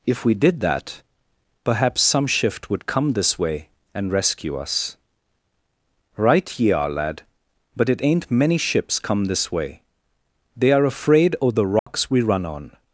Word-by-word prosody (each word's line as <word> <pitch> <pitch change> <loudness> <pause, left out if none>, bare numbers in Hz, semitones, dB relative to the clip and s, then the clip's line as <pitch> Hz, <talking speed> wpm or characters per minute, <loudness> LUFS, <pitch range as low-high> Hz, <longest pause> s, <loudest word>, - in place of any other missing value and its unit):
If 125 0 -2
we 115 - +4
did 160 - +2
that, - - -3 0.6
perhaps 120 +1 +1
some 140 -1 +4
shift - - -1
would - - -4
come 140 +1 -1
this 100 -7 +2
way 75 -1 -4 0.2
and 100 -2 -5
rescue 95 -1 -1
us." - - -3 1.2
"Right 130 - +2
ye 110 -4 +3
are, 75 -5 0
lad, 75 +1 -5 0.5
but - - 0
it 125 - 0
aint 155 +2 0
many 145 +8 +3
ships 160 - 0
come 100 -1 -2
this 95 -1 -1
way. - - -6 0.7
They 130 +2 +3
are 140 0 +5
afraid 155 +5 +3
o' 130 -2 +2
the 110 -3 0
rocks 105 +3 -1
we 130 -2 +3
run 100 -6 0
on." 75 -3 -11
120 Hz, 160 wpm, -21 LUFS, 95-140 Hz, 1.2 s, are